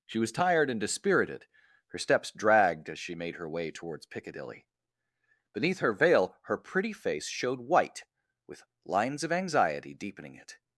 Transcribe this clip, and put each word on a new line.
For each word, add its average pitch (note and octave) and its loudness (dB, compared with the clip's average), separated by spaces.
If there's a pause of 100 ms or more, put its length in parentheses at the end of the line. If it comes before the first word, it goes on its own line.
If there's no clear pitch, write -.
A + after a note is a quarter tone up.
She - -4
was A2+ 0
tired E3 2
and A#2 -4
dispirited; G#2 0 (400)
her - -12
steps - 0
dragged G2 4
as D#2 -10
she F2 -10
made E2+ -8
her E2 -10
way E2 -4
towards D#2+ -12
Piccadilly. D#2 -14 (880)
Beneath D#3+ 0
her C3 0
veil A#2 4
her G#2 0
pretty G3+ -4
face D#2 -4
showed B2+ -4
white, B2 0 (420)
with D2 -18 (220)
lines A#2+ 0
of D#3+ -2
anxiety G#2 0
deepening D2 -12
it. - -20 (180)